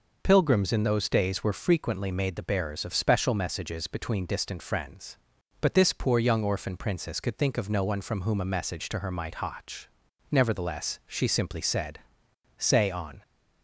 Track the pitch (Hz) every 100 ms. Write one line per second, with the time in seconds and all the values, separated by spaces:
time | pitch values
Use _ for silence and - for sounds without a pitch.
0 | _ _ - 190 151 107 98 110 107 107
1 | - 113 92 95 107 - - 170 - 92
2 | 98 92 95 87 - 98 80 76 - -
3 | - 120 - 107 90 - 85 82 - -
4 | - 104 90 95 - 90 - 95 71 -
5 | - - _ _ _ _ 139 - 185 -
6 | 139 120 117 113 104 101 - 92 113 92
7 | - 80 - - 143 123 101 104 98 101
8 | - 104 95 101 92 92 - 85 - 107
9 | 95 90 80 - 85 - - - - _
10 | _ _ _ 139 117 107 87 76 - -
11 | _ - 123 - 95 82 - 104 78 76
12 | - _ _ _ _ _ - 127 104 90
13 | 78 98 _ _ _ _